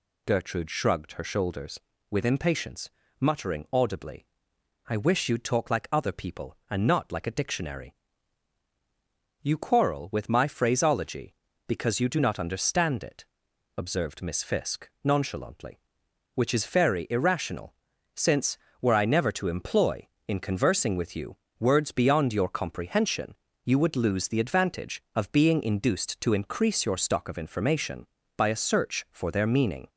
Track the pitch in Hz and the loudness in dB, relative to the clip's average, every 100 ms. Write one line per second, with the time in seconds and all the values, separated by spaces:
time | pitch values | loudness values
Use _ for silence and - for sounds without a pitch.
0 | _ _ - 98 - 90 82 - 117 85 | _ _ -2 -2 0 -6 -4 0 2 0
1 | 78 - - 110 90 85 71 - _ _ | -2 -10 -4 -2 -2 -4 -12 -14 _ _
2 | _ 101 120 135 175 156 - - - _ | _ 0 2 2 2 -2 -6 -12 -16 _
3 | _ _ 135 147 98 78 76 127 123 92 | _ _ -2 0 -4 -4 0 0 0 -2
4 | 73 64 _ _ _ _ _ _ - 110 | -10 -14 _ _ _ _ _ _ -6 0
5 | 127 185 - 120 - 120 - 113 - 151 | 0 0 0 -2 0 -2 0 -4 0 -2
6 | 110 - 92 - 65 - _ 98 110 175 | -2 -6 -10 -8 -12 -14 _ 0 2 2
7 | - 82 - - 139 - 90 69 64 _ | 0 -6 -4 -4 -6 -6 -6 -8 -14 _
8 | _ _ _ _ _ _ _ _ _ _ | _ _ _ _ _ _ _ _ _ _
9 | _ _ _ _ 143 156 - 240 139 71 | _ _ _ _ -2 -2 2 2 4 -2
10 | 78 107 - 117 147 - 117 127 160 120 | -4 -4 2 2 2 2 2 4 2 2
11 | 80 71 57 _ _ _ - 113 120 - | -2 -8 -12 _ _ _ -6 -2 -2 0
12 | 123 147 127 101 85 92 - 180 165 120 | 0 2 0 0 -4 -2 -2 0 0 -2
13 | - - - _ _ _ _ - 87 92 | -6 -14 -20 _ _ _ _ -10 -4 -2
14 | 80 - 87 - - 90 - - - _ | -4 -4 -6 -6 -4 -4 -4 -10 -14 _
15 | 139 143 139 76 62 - - - _ _ | 0 0 0 -8 -10 -12 -16 -16 _ _
16 | _ _ _ - 120 117 - 180 156 92 | _ _ _ -2 0 0 0 2 4 2
17 | - 120 165 175 - 80 53 _ _ _ | -2 0 2 0 -4 -8 -10 _ _ _
18 | _ - - 143 - - _ _ 123 107 | _ -2 2 2 0 -8 _ _ 4 4
19 | 107 160 131 - 95 87 - 214 139 67 | 4 4 2 0 -2 -2 0 2 4 0
20 | - _ - 98 - 92 139 190 120 92 | -10 _ -4 -4 -2 2 2 2 0 0
21 | 87 - 62 - _ _ 117 147 151 - | -2 -6 -8 -12 _ _ 2 2 2 2
22 | 123 151 135 104 90 - 87 - 87 208 | 4 4 2 2 0 0 -4 -4 -2 0
23 | 220 - - - _ _ - 135 165 135 | 0 -2 -8 -14 _ _ 0 2 2 2
24 | 113 95 - 110 117 185 185 - - - | 2 2 0 -2 2 2 0 -2 -10 -12
25 | _ - 101 147 156 160 113 104 123 92 | _ -4 0 4 4 4 0 2 2 0
26 | - - 120 101 107 - 220 - 113 92 | -4 -4 0 0 0 0 0 0 -2 -2
27 | - 90 - 90 80 - 117 156 - 64 | 0 -2 -4 -8 -6 -2 0 0 -2 -8
28 | - _ _ - 107 110 - 202 - - | -14 _ _ 0 0 2 0 0 0 -6
29 | - - 87 95 107 131 117 69 - | -10 -6 -2 2 2 4 2 -2 -10